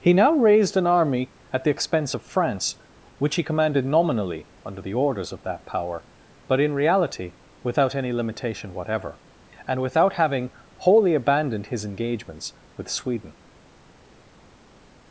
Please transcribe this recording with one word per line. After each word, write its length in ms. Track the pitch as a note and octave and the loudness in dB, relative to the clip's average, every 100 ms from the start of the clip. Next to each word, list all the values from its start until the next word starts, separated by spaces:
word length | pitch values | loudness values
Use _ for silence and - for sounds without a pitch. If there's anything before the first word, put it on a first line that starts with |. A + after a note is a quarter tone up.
He 140 | F3+ | 4
now 160 | F3+ B3 | 6 4
raised 460 | D#4+ A3+ G#3 G3 F#3+ | 6 6 6 4 2
an 100 | F3 | 2
army 480 | F3 D#3 B2+ C3 _ - | 2 2 0 -4 _ -8
at 100 | C3 | -2
the 60 | D3+ | -2
expense 460 | C#3 - D#3+ D3+ | -2 -2 -2 -2
of 100 | A#2+ | -6
France, 520 | - F#3+ D#3+ G2 - - - - - - | -4 -2 -2 -2 -6 -10 -20 -20 -20 -4
which 160 | D3 | -2
he 100 | - | -2
commanded 400 | D#3 D#3 D#3 C#3 | -2 0 2 2
nominally 640 | C3 D#3 E3+ A#2 F#2+ D#2+ - - | 2 2 2 0 -2 -6 -10 -14
under 160 | G#2 G2 | -12 -10
the 140 | F#2+ | -6
orders 380 | A2 C#3+ A2 F2 | -2 -2 -2 -8
of 100 | F#2 | -8
that 240 | F#2 F2 - | -8 -8 -8
power, 400 | F#2 F2 E2+ - - - - - | -6 -6 -8 -12 -20 -20 -20 -2
but 120 | C3 | 0
in 160 | D3+ C#3+ | 0 2
reality 580 | D3 G3 E3+ - F2+ - - - | 2 2 0 -4 -12 -12 -20 -8
without 320 | B2+ A#2+ C3 C#3 | -2 0 0 0
any 180 | B2+ | -4
limitation 600 | A#2+ A#2 - A#2+ G#2+ G2+ | -2 -4 -4 -6 -6 -10
whatever, 480 | F2+ F2+ G#2+ E2+ - - - - - - | -10 -6 -6 -6 -14 -20 -20 -20 -14 -6
and 120 | B2+ | -4
without 340 | B2+ D#3+ F#3 | 0 2 2
having 360 | - B2+ C3+ B2 - - - | 2 0 0 -6 -12 -20 0
wholly 360 | - A3 G3 | 4 6 4
abandoned 520 | D3+ B2 C#3+ D3+ G#2+ - | 2 2 2 0 -4 -4
his 180 | A#2 | -6
engagements 680 | G#2 G2 A#2 A2+ - D#2 - - - - | -6 -6 -4 -4 -8 -14 -14 -16 -20 -14
with 120 | - | -10
Sweden. 480 | - C3 A#2+ E2 - - - - - - - - - - - - - - - - - _ | -8 -4 -6 -8 -20 -20 -20 -20 -20 -20 -20 -20 -20 -20 -20 -20 -20 -20 -20 -20 -20 _